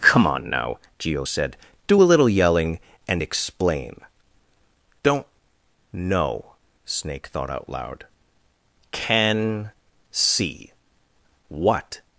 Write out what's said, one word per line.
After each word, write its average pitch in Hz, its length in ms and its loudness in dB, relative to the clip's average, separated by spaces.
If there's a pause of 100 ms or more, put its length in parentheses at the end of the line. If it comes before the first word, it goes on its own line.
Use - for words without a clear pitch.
"Come 120 240 6
on 67 240 -2
now," 60 300 -4 (180)
Geo 73 280 -4
said. 67 340 -4 (320)
"Do 202 120 6
a 190 60 10
little 156 240 6
yelling 85 500 2 (280)
and 90 160 -2
explain." - 760 -4 (1040)
Don't... 143 220 0 (680)
know, 90 640 -2 (260)
Snake - 440 -10
thought 67 220 -6
out 67 200 -8
loud. 64 360 -12 (840)
Can... 107 800 -2 (400)
see... - 600 -4 (760)
what 80 540 -4 (180)